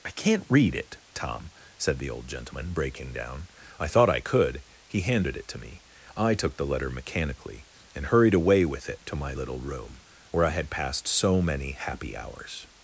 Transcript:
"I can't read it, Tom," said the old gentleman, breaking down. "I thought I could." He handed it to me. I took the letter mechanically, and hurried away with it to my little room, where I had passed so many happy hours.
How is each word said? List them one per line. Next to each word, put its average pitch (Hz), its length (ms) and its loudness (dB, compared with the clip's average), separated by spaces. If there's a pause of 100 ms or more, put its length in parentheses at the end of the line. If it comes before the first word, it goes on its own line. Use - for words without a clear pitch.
"I - 80 -10
can't 202 380 2
read 135 260 6
it, - 220 -8 (160)
Tom," 60 380 -8 (260)
said 69 220 0
the 67 100 -4
old 60 180 -10
gentleman, 64 460 -10
breaking 65 400 -4
down. 62 360 -10 (300)
"I 78 80 -2
thought 110 240 6
I 65 120 0
could." 69 420 2 (240)
He 104 140 0
handed 92 360 0
it - 120 -12
to - 100 -12
me. 57 220 -16 (360)
I 110 180 4
took 85 220 -2
the 69 100 -2
letter 67 240 -2
mechanically, 67 760 -8 (280)
and - 120 -8
hurried 117 300 6
away 92 300 6
with 69 240 -4
it - 180 -10
to - 100 -8
my 69 180 -6
little 65 280 -6
room, 65 400 -10 (300)
where 85 140 4
I 80 60 2
had 80 200 -4
passed - 360 -4
so 92 340 4
many 69 320 -2
happy 64 440 -8
hours. - 500 -12 (160)